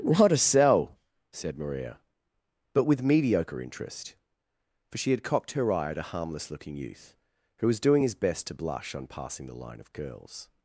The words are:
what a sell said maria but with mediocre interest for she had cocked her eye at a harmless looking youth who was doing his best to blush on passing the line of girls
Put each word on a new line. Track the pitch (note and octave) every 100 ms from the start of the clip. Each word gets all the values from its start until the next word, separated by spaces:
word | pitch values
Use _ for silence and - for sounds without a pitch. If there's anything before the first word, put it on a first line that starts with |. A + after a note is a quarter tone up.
what | C4+ E3 G#3
a | D#3
sell | - C3+ C#3+ G2+ C#2+ - _ _ _
said | - E2+ C#2+
maria | D2 C2+ B1 A1+ _ _ _ _ _ _ _
but | -
with | C3+ C3+
mediocre | C3 D#3 C3+ F#2+ E2 C2
interest | B1 - - - - _ _ _ _ _ _ _ _
for | -
she | C3
had | B2+
cocked | - D3+ -
her | C#3+ A#2
eye | F#2 D2+
at | D#2
a |
harmless | D#2+ F2+ E2 D2+ -
looking | D2 D#2 C#2+
youth | B1+ - - _ _ _ _ _
who | A2+
was | A2
doing | C#3+ D3
his | C3+
best | G2+ F#2 D#2+ -
to |
blush | C2+ D#2+ C2 -
on | C#2 C2
passing | - C2 - C2+
the | B1
line | A#1+ A1+
of | A1
girls | - C#2+ G#1+ G1+ - - _